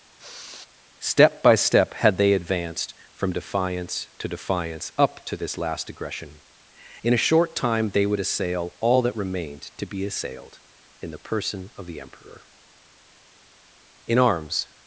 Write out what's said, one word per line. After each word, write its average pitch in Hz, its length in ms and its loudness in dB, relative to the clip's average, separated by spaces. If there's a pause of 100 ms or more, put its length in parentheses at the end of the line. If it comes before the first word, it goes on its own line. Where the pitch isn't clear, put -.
(1000)
Step - 440 4
by 117 120 10
step - 400 4
had 101 220 4
they 101 160 6
advanced 87 600 -2 (200)
from 92 200 -2
defiance 90 760 -4 (100)
to - 80 -6
defiance 85 720 -4
up - 260 0
to 95 120 -6
this 85 200 -6
last 80 320 -4
aggression; 76 520 -10 (640)
in 120 80 4
a 117 140 2
short 165 280 2
time 113 360 0
they 101 140 2
would 101 140 0
assail 90 640 -4
all 120 240 4
that 117 120 -2
remained 90 640 -6
to 101 80 -4
be 95 180 -6
assailed, 67 560 -10 (400)
in 82 120 -8
the 78 120 -14
person 95 520 -6
of 92 100 -12
the 82 140 -10
Emperor. - 460 -18 (1600)
In 117 100 4
arms 87 500 2 (180)